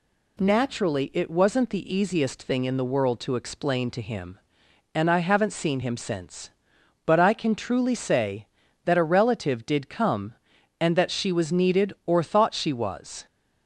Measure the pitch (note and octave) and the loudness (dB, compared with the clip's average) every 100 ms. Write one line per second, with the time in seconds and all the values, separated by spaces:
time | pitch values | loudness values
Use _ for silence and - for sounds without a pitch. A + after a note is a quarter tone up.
0 | _ _ _ - G3 G#3+ C4+ - F#3 C#3+ | _ _ _ -2 2 2 0 0 0 0
1 | C#3 E3+ F3 E3 G3 C4 A#3+ G3 - F#3 | -2 -4 -2 2 2 2 -2 -4 -4 -2
2 | G3 F3+ C3 - - C3 B2+ C3 B2+ C#3 | 0 0 0 -4 -4 -2 0 -2 0 2
3 | C3 A#2 - B2 - - C#3+ B2+ B2 B2 | 0 0 -4 -4 -6 -6 -2 0 -2 -6
4 | A2 G#2 F2+ F#2+ _ _ _ _ _ D#3+ | -6 -8 -8 -16 _ _ _ _ _ -2
5 | E3 F3 E3+ G3+ G#3+ - E3+ C3+ A#2+ A#2+ | 2 2 2 2 0 -2 -4 -2 -4 -6
6 | - G2+ F2 - - _ _ _ _ _ | -6 -8 -8 -18 -20 _ _ _ _ _
7 | - D#3+ F3+ A3+ A3+ G#3 - B3 B3+ B3 | 2 4 4 2 -2 -2 -2 -2 0 -4
8 | - C#3+ G#2+ G2+ - _ _ _ - F3 | 0 0 0 -6 -14 _ _ _ 0 2
9 | D#3 F3+ A#3 A#3 D3 A#2+ - D3 C3 - | 4 4 4 0 -2 -4 0 -2 -2 -2
10 | A3 A2 G2+ - _ _ _ _ E3+ E3+ | 0 0 -4 -12 _ _ _ _ 2 2
11 | F3 - G3+ E3+ D#3 F3+ F#3 F3+ G3+ - | 0 -2 -2 0 0 2 2 2 0 -4
12 | - F3 D3+ G#3 A3 - E3 B2 G#2 D#2+ | 0 0 2 2 2 0 -4 -2 -4 -6
13 | - - - _ _ _ | -14 -18 -18 _ _ _